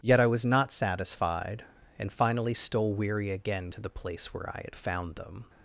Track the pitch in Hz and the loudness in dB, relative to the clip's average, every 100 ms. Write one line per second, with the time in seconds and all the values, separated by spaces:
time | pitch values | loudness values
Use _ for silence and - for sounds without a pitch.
0 | 113 123 120 117 120 131 135 - 101 92 | 8 8 8 4 4 4 4 0 0 0
1 | 92 - 85 82 90 110 - - - - | -4 0 0 0 -4 -8 -12 -20 -20 -8
2 | 104 - 117 120 117 113 - 117 107 101 | -8 0 2 2 0 -2 0 0 0 0
3 | 104 104 101 95 104 98 90 87 92 - | 0 -2 -2 -4 -2 -4 -4 -8 -10 -8
4 | 90 85 - - - - - - - 90 | -8 -8 -8 -8 -8 -10 -12 -8 -4 -2
5 | 87 85 - 101 120 - | -4 -8 -12 -14 -16 -20